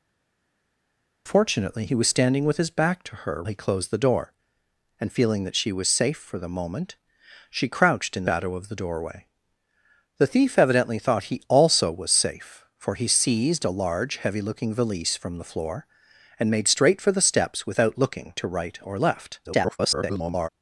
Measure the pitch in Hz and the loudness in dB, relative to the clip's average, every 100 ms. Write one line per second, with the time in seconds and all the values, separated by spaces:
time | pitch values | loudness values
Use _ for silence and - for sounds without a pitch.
0 | _ _ _ _ _ _ _ _ _ _ | _ _ _ _ _ _ _ _ _ _
1 | _ _ - 196 214 - 95 117 101 120 | _ _ 2 2 4 0 -2 -4 -2 0
2 | 117 - 127 139 147 147 160 - 160 180 | 2 2 2 2 0 0 -2 0 0 -2
3 | - - - 76 87 104 - 95 - 107 | -10 -10 -8 -6 -6 -6 -2 -2 -2 0
4 | 131 104 - _ _ _ _ _ _ _ | 2 2 -2 _ _ _ _ _ _ _
5 | - - 113 104 92 - 113 95 92 - | -4 2 2 2 -2 -4 -4 -2 -2 2
6 | 127 151 - 95 87 90 85 107 185 - | 0 -2 -10 -8 -6 -6 -6 -6 -8 -12
7 | _ _ - - _ - 127 - 180 120 | _ _ -20 -20 _ -4 -4 2 2 2
8 | - 104 90 87 92 90 95 95 90 82 | -4 -4 -2 -2 -2 -8 -8 -8 -6 -6
9 | 80 - _ _ _ _ _ _ _ _ | -8 -12 _ _ _ _ _ _ _ _
10 | _ _ 139 247 269 - 139 123 117 110 | _ _ 2 4 4 4 6 4 2 -2
11 | - 110 - 127 _ 131 160 - 87 85 | 0 -2 -2 -8 _ 6 6 4 2 -2
12 | 82 - 85 78 - - _ _ - 101 | 0 2 0 -6 -18 -20 _ _ -6 -4
13 | 117 - - 113 135 170 101 92 92 85 | 0 2 2 2 2 0 -2 0 -2 -2
14 | 127 - 107 104 101 107 117 107 117 95 | -4 -2 -4 -2 -6 -4 -4 0 -2 -2
15 | 80 - 92 87 85 90 80 98 - _ | -4 -6 -6 -10 -8 -6 -6 -8 -12 _
16 | _ _ - _ 110 110 107 - 143 190 | _ _ -20 _ 0 2 0 4 4 4
17 | - 196 - - 85 - - 101 113 - | 0 2 2 2 0 -4 -4 2 2 2
18 | 135 - 78 - 95 87 87 - - 98 | -2 -2 -10 -8 -4 -4 -6 -10 -10 0
19 | 156 - - - - - 92 - - - | 0 0 -8 -16 -2 0 0 -2 -2 0
20 | 85 98 85 87 82 _ | -2 -2 -2 -2 -4 _